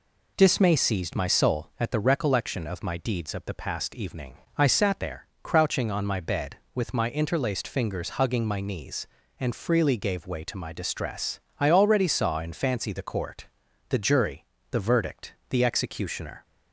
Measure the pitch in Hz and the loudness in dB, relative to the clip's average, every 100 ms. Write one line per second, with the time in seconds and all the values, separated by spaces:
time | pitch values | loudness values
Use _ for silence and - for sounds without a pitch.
0 | _ _ _ - 190 - 185 165 - 101 | _ _ _ 6 6 8 4 6 2 0
1 | 87 - 92 - 120 78 - _ 120 113 | -2 -2 0 2 2 2 -4 _ -2 0
2 | 107 139 147 127 - 98 78 90 95 87 | 2 2 2 2 0 -6 -6 -6 -4 -4
3 | - 92 80 92 - - - 85 - 120 | -2 -4 -4 -8 -8 -6 -6 -4 -6 -6
4 | 98 85 67 67 _ - 143 - 202 196 | -8 -8 -12 -14 _ 0 2 4 2 0
5 | 78 - - _ - 160 156 - 113 101 | -4 -6 -18 _ 2 2 4 0 0 0
6 | 101 95 82 90 69 - _ - 120 120 | 0 -2 -2 -4 -4 -12 _ -4 -2 0
7 | 113 139 151 165 120 95 - 139 113 95 | 0 0 0 0 0 -2 -4 -2 -2 -2
8 | 85 - 131 120 113 101 98 90 65 - | -6 0 2 2 0 -2 -2 -6 -8 -10
9 | - _ _ _ 123 - - 165 151 117 | -12 _ _ _ -4 -2 0 4 4 2
10 | 104 90 92 82 80 98 82 80 87 - | 0 -2 -4 -6 -6 -8 -8 -6 -8 -4
11 | 82 - - - _ _ 143 175 208 214 | -4 -4 -8 -8 _ _ 4 6 6 4
12 | 190 - 87 80 82 80 131 127 - 95 | 2 2 0 0 -4 -2 -2 -2 -4 -6
13 | - 98 76 - - _ _ _ _ 123 | -4 -4 -4 -10 -20 _ _ _ _ -2
14 | 101 143 92 67 _ _ _ 117 98 123 | 2 2 2 -4 _ _ _ -2 2 2
15 | 85 - - _ _ 127 120 - 123 - | 0 -10 -18 _ _ 2 2 0 -6 -4
16 | 95 - 80 - _ _ _ | -4 -4 -10 -12 _ _ _